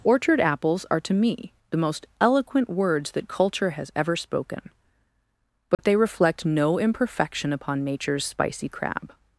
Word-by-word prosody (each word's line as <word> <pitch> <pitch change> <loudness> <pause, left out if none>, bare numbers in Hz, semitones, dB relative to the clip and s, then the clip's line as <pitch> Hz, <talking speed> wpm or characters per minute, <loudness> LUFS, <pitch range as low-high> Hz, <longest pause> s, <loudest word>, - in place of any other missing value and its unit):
Orchard 275 +8 +5
apples 160 +4 +1
are 165 - +2
to 195 - -2
me 230 +2 0 0.2
the 160 - -2
most 155 -1 -2
eloquent 260 +2 +3
words 170 -6 0
that - - -5
culture 195 0 0
has 150 - -9
ever 160 +3 0
spoken, 170 - -6 1.0
but - - +1
they 205 -1 +5
reflect 185 -7 +3
no 155 0 +2
imperfection 220 - 0
upon 140 0 -3
Nature's 140 0 -2
spicy - - -3
crab. - - -6
170 Hz, 145 wpm, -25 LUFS, 150-220 Hz, 1.0 s, Orchard